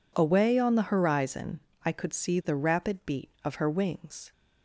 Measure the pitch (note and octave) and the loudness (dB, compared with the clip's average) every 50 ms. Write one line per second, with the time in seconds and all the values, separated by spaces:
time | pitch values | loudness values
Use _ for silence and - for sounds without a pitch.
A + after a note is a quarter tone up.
0 | _ _ _ - E3 D3+ F3+ G3 G#3+ A#3 B3 B3+ B3 A#3+ A#3 A3 G3+ - G#3 F#3+ | _ _ _ 0 2 4 4 4 4 4 4 2 4 4 2 2 2 2 2 2
1 | F3 D#3+ D3 C#3+ C3+ - - - A#2 - - D3+ _ _ _ _ - E3 D#3+ - | 2 2 2 2 0 -2 -4 -8 -8 -8 -8 -10 _ _ _ _ -4 -4 -4 -2
2 | - D#3+ - - - - F3 F3+ - - D3+ C#3 C#3+ D#3+ E3 F3 - G#3+ G3+ F#3 | -6 -6 -6 -6 -2 -2 -2 0 0 -2 -2 0 2 0 0 0 0 -4 -6 -4
3 | _ - C#3+ C3 - _ _ _ - D3 - - D3+ D3+ D3+ F#3 G3+ F#3 - - | _ -4 -4 -4 -6 _ _ _ -8 -6 -4 0 -2 0 0 0 -2 -2 -4 -6
4 | - D3+ - - - - _ _ _ _ _ _ | -12 -16 -16 -18 -18 -20 _ _ _ _ _ _